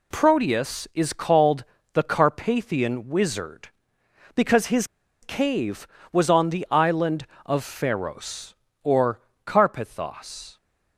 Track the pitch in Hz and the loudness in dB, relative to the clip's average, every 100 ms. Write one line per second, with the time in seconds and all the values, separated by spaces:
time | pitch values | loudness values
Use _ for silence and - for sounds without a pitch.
0 | _ - 311 311 196 113 139 - - 160 | _ 2 4 4 2 0 -2 -10 -8 -4
1 | 156 - - 165 151 143 - _ _ 165 | -4 -4 2 4 4 2 -8 _ _ -2
2 | - - 151 - - 240 - 151 120 123 | -2 2 2 2 -4 -4 -2 -2 -2 -2
3 | 117 170 190 101 80 73 - _ _ _ | -4 -2 -2 -4 -10 -16 -20 _ _ _
4 | _ _ - - 233 233 - 240 - _ | _ _ -6 -2 2 2 2 -2 -2 _
5 | _ _ - - 277 240 110 98 - _ | _ _ -12 -4 -2 -2 -4 -8 -16 _
6 | - 180 165 165 165 175 - 147 160 165 | -2 0 4 4 2 -4 -2 2 2 0
7 | 165 156 143 - - 139 - - 139 104 | -2 -4 -8 -18 -4 -4 -4 -6 -4 -2
8 | 87 73 - - - _ _ _ 147 131 | -6 -10 -14 -14 -16 _ _ _ 0 2
9 | 123 113 _ _ - 208 202 - 110 - | 2 -2 _ _ 0 4 4 0 -12 -8
10 | 76 - - - - _ _ _ _ | -10 -10 -16 -16 -18 _ _ _ _